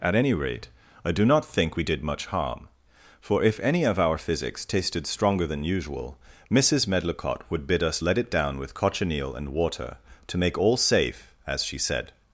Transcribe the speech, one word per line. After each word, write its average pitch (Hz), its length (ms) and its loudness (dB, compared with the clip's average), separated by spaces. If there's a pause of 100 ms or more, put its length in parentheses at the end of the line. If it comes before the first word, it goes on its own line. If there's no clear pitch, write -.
At 87 140 2
any 127 180 4
rate, 64 360 -4 (360)
I 85 60 2
do 92 140 4
not 151 200 4
think 82 320 0
we 85 80 -2
did 76 220 -2
much 73 240 -6
harm; 71 420 -4 (500)
for - 240 0
if 107 180 4
any 156 220 2
of 104 140 2
our 80 220 2
physics - 460 -4
tasted 87 420 -2
stronger 98 400 2
than 73 160 -4
usual, 73 560 -4 (300)
Missus 135 380 4
Medlicott 82 640 -2
would 80 160 -4
bid 85 160 2
us 80 220 0
let 92 180 2
it 120 120 -4
down 71 280 0
with 67 160 -8
cochineal 76 600 -2
and 71 140 -6
water, 82 480 -2 (280)
to - 100 -6
make 90 220 2
all 110 180 6
safe, 80 540 0 (160)
as 69 180 -2
she 69 140 -8
said. - 320 -4 (240)